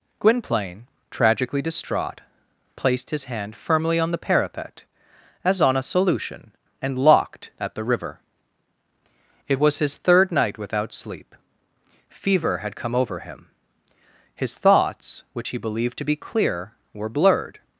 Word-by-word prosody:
Gwynplaine, 120 Hz, -, +1 dB, 0.2 s
tragically 125 Hz, +4 st, +2 dB
distraught, 160 Hz, +2 st, -2 dB, 0.5 s
placed 125 Hz, -1 st, -1 dB
his 150 Hz, -3 st, 0 dB
hand 110 Hz, -4 st, -7 dB
firmly 165 Hz, +1 st, +1 dB
on 165 Hz, 0 st, +1 dB
the 170 Hz, -, -2 dB
parapet, -, -, -2 dB, 0.6 s
as 185 Hz, 0 st, +2 dB
on 135 Hz, -3 st, +4 dB
a 130 Hz, -, -1 dB
solution, 180 Hz, +5 st, 0 dB, 0.3 s
and 135 Hz, -1 st, -3 dB
locked 150 Hz, +4 st, +4 dB
at -, -, -5 dB
the 110 Hz, -, -5 dB
river. 120 Hz, +1 st, -3 dB, 1.3 s
It 135 Hz, -1 st, +1 dB
was 150 Hz, 0 st, +5 dB
his 145 Hz, -2 st, +3 dB
third 185 Hz, +1 st, +5 dB
night 110 Hz, -10 st, 0 dB
without 105 Hz, +1 st, -4 dB
sleep. -, -, -3 dB, 0.8 s
Fever 190 Hz, -4 st, 0 dB
had 105 Hz, -1 st, -7 dB
come 120 Hz, -1 st, -5 dB
over 125 Hz, -1 st, -1 dB
him. -, -, -15 dB, 0.9 s
His -, -, -1 dB
thoughts, -, -, +2 dB
which -, -, -6 dB
he -, -, -4 dB
believed 115 Hz, +2 st, -4 dB
to 145 Hz, -, -6 dB
be 150 Hz, +1 st, 0 dB
clear, 110 Hz, -, -2 dB, 0.2 s
were 105 Hz, +1 st, -6 dB
blurred. 150 Hz, -, +2 dB
135 Hz, 140 wpm, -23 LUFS, 115-165 Hz, 1.3 s, was